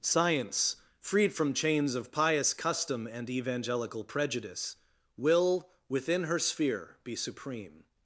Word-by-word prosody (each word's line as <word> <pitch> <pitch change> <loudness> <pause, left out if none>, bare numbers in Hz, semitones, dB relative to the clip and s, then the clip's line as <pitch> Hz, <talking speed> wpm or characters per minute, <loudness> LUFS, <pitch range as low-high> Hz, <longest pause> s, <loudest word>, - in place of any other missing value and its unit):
Science, 165 -5 +3 0.2
freed 200 0 +3
from 150 -4 0
chains 150 -2 +2
of 125 -2 -5
pious 155 -2 +4
custom 165 -8 -1
and 120 +1 -9
evangelical 120 -3 -3
prejudice, 140 -3 -3 0.4
will, 175 +6 +3 0.2
within 150 +7 0
her 170 +1 0
sphere, 150 -3 0
be - - -8
supreme. 105 - -8
140 Hz, 120 wpm, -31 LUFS, 120-165 Hz, 0.4 s, pious